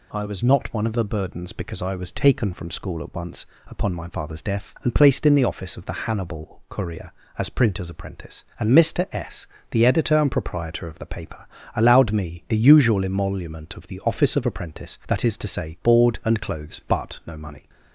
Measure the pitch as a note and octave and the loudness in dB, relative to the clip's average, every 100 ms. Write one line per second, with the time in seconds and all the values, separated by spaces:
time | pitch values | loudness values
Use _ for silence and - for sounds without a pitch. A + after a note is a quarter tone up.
0 | _ G#2 G#2 G2 A#2+ C3+ - A2+ A2+ A2+ | _ -8 -6 -2 2 2 2 -2 -2 0
1 | G#2+ G#2+ F#2 F2+ F2+ - - F#2 F#2 F#2+ | -2 -2 -4 -6 -8 -8 -8 -4 -4 -4
2 | F2+ - C#3+ C3+ G2 F2 E2+ - G2 E2 | -6 4 4 4 -2 -4 -8 -6 -6 -6
3 | D2+ F2 F2 E2+ - _ - - G2+ F2 | -6 -6 -6 -6 -10 _ -16 -2 0 0
4 | E2+ - D#2 E2 - G2 - - A#2 - | -6 -6 -6 -6 -4 -4 -6 -4 -2 6
5 | D3 C3+ D3+ C#3+ A2+ - F#2+ - - F2 | 6 6 4 4 2 -2 -6 -6 -6 -6
6 | - G#2 F#2 D#2 - - - - F2 E2 | -4 -2 -2 -6 -10 -16 -10 -6 -6 -6
7 | - _ _ - G2 - A#2 - E2+ E2 | -12 _ _ -6 -4 2 0 0 -8 -8
8 | E2+ - - - _ - G#2+ C#3 D#3+ - | -12 -12 -14 -16 _ -4 4 6 6 0
9 | F#3 G2+ - - - - _ A2+ A#2 D3 | -4 -6 -8 -10 -12 -20 _ 2 4 2
10 | D3+ D3+ D3 C3 - F2 E2 - E2 - | 2 2 2 0 -4 -6 -8 -8 -10 -10
11 | - - D#2+ - - - - - A#2 B2+ | -8 -8 -8 -16 -20 -20 -8 2 4 6
12 | A2+ G#2 F2 E2+ _ A2 B2 D3+ A#2 G2+ | 4 0 -2 -8 _ 4 8 8 6 0
13 | F#2+ G2 G2 G2 E2 D#2+ D#2 - - F#2 | 0 -2 -2 -4 -6 -10 -12 -14 -12 -4
14 | A2+ - D3 C#3+ A#2+ - E2+ - - - | -2 2 2 2 -2 -4 -10 -10 -14 -14
15 | - G#2 A#2 - - - D#2+ - - A#2+ | -4 0 0 0 0 -2 -4 -2 4 6
16 | A#2+ A2+ A2 A2+ - D#2+ D2+ - _ F2 | 4 2 -2 -2 -2 -6 -8 -14 _ -2
17 | - - - D#2+ D2+ C#2+ _ _ _ | -2 -12 -12 -12 -12 -14 _ _ _